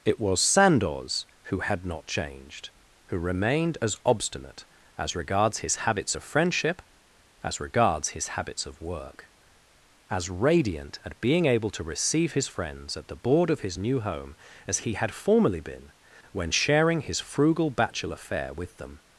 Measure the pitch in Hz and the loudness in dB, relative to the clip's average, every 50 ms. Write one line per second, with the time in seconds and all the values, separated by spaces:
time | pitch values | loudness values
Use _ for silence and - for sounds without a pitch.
0 | _ 110 104 - 110 98 95 - - - - 196 196 196 165 117 98 82 71 67 | _ 2 0 2 2 0 2 2 2 4 6 8 8 8 6 6 4 0 -4 -6
1 | 64 65 - - - _ _ _ _ - 101 92 - - 104 87 90 90 82 76 | -6 -6 -8 -8 -8 _ _ _ _ -4 -2 -2 0 -2 -2 -2 -2 -6 -6 -6
2 | - - - 104 82 71 67 67 67 71 - - - - _ - _ _ _ _ | -6 -4 -4 -4 -4 -4 -8 -14 -16 -18 -16 -16 -18 -18 _ -20 _ _ _ _
3 | _ - 104 90 85 87 92 92 101 113 139 160 165 170 156 - - 107 - - | _ -6 -4 -2 0 0 0 2 2 2 2 2 2 0 0 0 -2 -2 -2 0
4 | _ 123 120 101 - - - - 65 65 - - - _ _ _ _ _ _ - | _ 2 4 4 2 -6 -6 -8 -14 -14 -18 -20 -20 _ _ _ _ _ _ -6
5 | 78 - - 87 80 - 98 98 107 110 - - - 80 - - - 113 107 98 | -6 -4 -4 -6 -4 0 2 4 4 2 2 -2 -4 -4 -4 0 0 0 0 0
6 | 80 - - - - - - 147 170 180 165 - - 156 170 - - _ _ _ | -2 -4 -6 -6 -8 0 0 2 2 2 0 0 -2 -2 -4 -4 -12 _ _ _
7 | _ _ _ _ _ _ _ _ - - - - 73 73 - 120 117 101 80 76 | _ _ _ _ _ _ _ _ -8 -6 -6 -6 -10 -2 2 4 4 4 4 0
8 | 73 - - 80 - - - - 90 - - - - 71 69 - 82 85 90 76 | -4 -6 -6 -6 -8 -6 -4 -6 -6 -6 -8 -8 -10 -10 -10 -10 -8 -6 -6 -6
9 | 69 - - - - - _ _ _ _ _ _ _ _ _ _ _ _ _ _ | -8 -12 -16 -20 -20 -20 _ _ _ _ _ _ _ _ _ _ _ _ _ _
10 | _ _ - 92 85 92 92 87 110 143 170 170 139 104 85 73 71 69 - - | _ _ -4 -4 -4 -4 -4 2 2 4 4 4 4 2 -2 -4 -8 -12 -14 -14
11 | - - - _ - 120 156 180 175 139 123 113 107 104 - - 87 82 76 - | -14 -14 -10 _ 0 2 2 4 4 4 2 2 2 -2 -4 -4 -8 -6 -4 -2
12 | - - - 160 170 151 - 139 131 - - - 90 76 69 69 71 73 - 78 | -2 0 2 0 0 0 0 -2 -2 -2 -4 -6 -6 -6 -6 -10 -10 -10 -10 -10
13 | - - - - - 117 139 165 180 160 156 - - 98 85 82 95 117 135 127 | -8 -12 -14 -4 2 4 4 4 4 2 0 -2 -2 -8 -6 -4 -2 0 0 0
14 | 104 104 82 71 69 69 73 _ - - - - - - 95 - - 117 101 - | -2 -2 -4 -4 -8 -12 -16 _ -20 -20 -20 -14 -6 -4 -4 -2 -2 -4 -2 -2
15 | 117 110 - - - 190 214 233 208 135 92 80 78 - 65 65 67 - - _ | -2 -4 -4 -2 2 4 6 6 6 4 2 0 -6 -10 -14 -14 -16 -20 -20 _
16 | _ - - - - - - 98 85 82 - - - - 147 151 160 165 165 160 | _ -20 -20 -20 -20 -10 -6 -4 -2 0 0 0 2 4 4 4 4 4 2 0
17 | - - 82 - - - - - 143 156 160 165 165 156 117 - 113 - - - | -2 -4 -6 -6 -6 -4 2 4 4 4 4 4 0 0 2 0 0 0 0 -6
18 | - 90 82 - - - 101 82 69 67 71 82 90 87 _ - 71 69 73 76 | -6 -6 -8 -8 -6 -4 -4 -4 -4 -4 -6 -8 -10 -10 _ -14 -14 -14 -14 -18
19 | _ _ _ | _ _ _